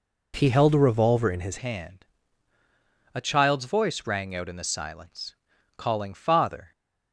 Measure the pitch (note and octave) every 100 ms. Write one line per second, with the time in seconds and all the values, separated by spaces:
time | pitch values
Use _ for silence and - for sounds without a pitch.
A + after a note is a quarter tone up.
0 | _ _ _ - C#3+ B2 D3+ D3 C#3 A2+
1 | A2 A#2+ A2+ F2+ F#2+ - B2 G2+ E2+ F#2
2 | _ _ _ _ _ _ _ _ _ _
3 | _ C3 - D3 C#3+ C#3+ B2 G#3 G#3+ -
4 | - G2+ G2 F2+ F2+ F2 F2 - D#2 D#2+
5 | F2+ - - _ _ _ _ - B2 A2
6 | G2+ G2 - E3 B2+ - - _ _ _
7 | _